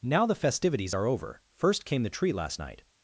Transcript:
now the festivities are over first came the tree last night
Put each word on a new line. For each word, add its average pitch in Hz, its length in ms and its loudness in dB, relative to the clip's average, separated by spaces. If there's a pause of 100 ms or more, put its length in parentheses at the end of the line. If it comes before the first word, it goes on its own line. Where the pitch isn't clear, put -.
now 151 220 2
the 226 80 2
festivities 120 600 0
are 98 120 2
over 120 360 -2 (120)
first - 300 2
came 131 200 0
the 107 80 -2
tree 185 200 -2
last 82 300 -4
night 64 240 -10 (200)